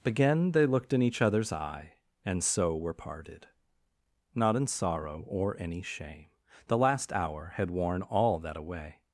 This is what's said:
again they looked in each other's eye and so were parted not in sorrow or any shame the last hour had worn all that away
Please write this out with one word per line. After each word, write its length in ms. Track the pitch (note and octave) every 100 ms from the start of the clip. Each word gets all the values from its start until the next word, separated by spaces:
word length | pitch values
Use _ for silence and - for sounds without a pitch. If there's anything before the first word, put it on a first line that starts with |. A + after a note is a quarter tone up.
again 480 | B2+ A2 C#3 D#3 F3+
they 140 | D#3+
looked 280 | D3 C3 -
in 80 | C3
each 200 | B2 -
other's 300 | A2+ G#2+ A2
eye 420 | D#2+ D2+ D2 D#2 _ _ _
and 180 | - F2+
so 320 | - - F2
were 180 | D#2+ E2
parted 540 | E2 - D#2 D#2+ E2 - _ _ _ _ _ _ _ _
not 220 | A#2+ A2
in 120 | A#2 C#3
sorrow 560 | - F#2+ E2 D2+ D#2 -
or 300 | G2 G2 -
any 240 | E2+ E2+
shame 460 | - - D2+ D#2 D2+ _ _ - -
the 100 | A#2
last 340 | C3 C#3 -
hour 420 | G2 E2 D2+ E2
had 140 | - F#2
worn 320 | F2+ F2 F#2
all 380 | F#2 G2+ A2+ E2+
that 180 | D#2 D#2
away 440 | D#2 F2 D2+ - _